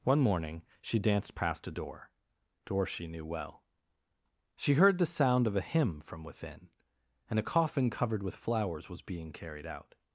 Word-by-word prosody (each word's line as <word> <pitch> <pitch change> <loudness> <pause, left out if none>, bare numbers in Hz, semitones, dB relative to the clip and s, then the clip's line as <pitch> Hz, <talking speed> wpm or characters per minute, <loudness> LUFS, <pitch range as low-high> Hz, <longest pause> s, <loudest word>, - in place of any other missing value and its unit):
One 135 +3 +5
morning 85 - +1 0.2
she 115 - 0
danced 100 -1 +1
past - - -2
a - - -5
door - - -9 0.5
door 95 -1 0
she 85 - -5
knew 80 -1 -9
well; 80 0 -7 0.9
she 145 - +3
heard 190 +2 +7
the 170 -1 +3
sound 125 -6 +4
of 100 - -1
a 95 - 0
hymn 120 - +1
from 80 0 -12
within, 80 - -12 0.6
and 110 - +1
a 110 - -4
coffin 155 -7 +3
covered 110 -2 -1
with 95 - -4
flowers 105 -9 -2
was - - -10
being 80 -3 -8
carried 75 0 -10
out. 80 - -10
100 Hz, 175 wpm, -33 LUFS, 80-130 Hz, 0.9 s, heard